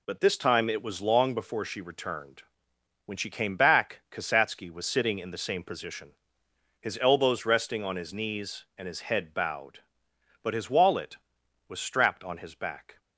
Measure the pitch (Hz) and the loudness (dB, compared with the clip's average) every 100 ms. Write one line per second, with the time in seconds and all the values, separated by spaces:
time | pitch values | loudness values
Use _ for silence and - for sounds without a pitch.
0 | - 98 196 - 139 117 113 107 113 90 | -10 2 2 4 4 4 4 -2 -6 -4
1 | 101 117 131 113 - 113 95 107 87 82 | 4 4 4 -2 -6 -6 -6 -8 -12 -10
2 | 95 80 71 67 _ _ _ _ _ _ | -8 -8 -10 -20 _ _ _ _ _ _
3 | - 95 101 - 107 95 139 143 - - | -12 -8 -8 -2 -4 4 6 6 2 -14
4 | _ - - 113 110 - 90 82 - 135 | _ -10 0 2 2 -2 -12 -8 -2 0
5 | 117 98 90 87 - 95 - 87 85 - | 0 -2 -8 -8 -6 -6 -8 -10 -10 -12
6 | 73 _ _ _ _ _ _ _ 113 92 | -16 _ _ _ _ _ _ _ -10 2
7 | 127 135 131 120 110 110 - 113 98 92 | 4 6 6 2 2 2 2 -4 -4 -4
8 | 82 98 110 104 101 - _ - 90 80 | -6 -6 -6 -6 -8 -12 _ -12 -10 -10
9 | - 107 82 78 85 73 69 - _ _ | -2 -2 -2 -4 -4 -4 -12 -20 _ _
10 | _ _ _ _ 113 110 104 139 190 120 | _ _ _ _ -4 -4 2 4 6 4
11 | 73 - _ _ _ _ _ 92 - 131 | -6 -16 _ _ _ _ _ -12 -4 2
12 | 117 - 92 85 85 80 87 73 - _ | 2 2 -10 -10 -10 -8 -8 -8 -18 _
13 | _ | _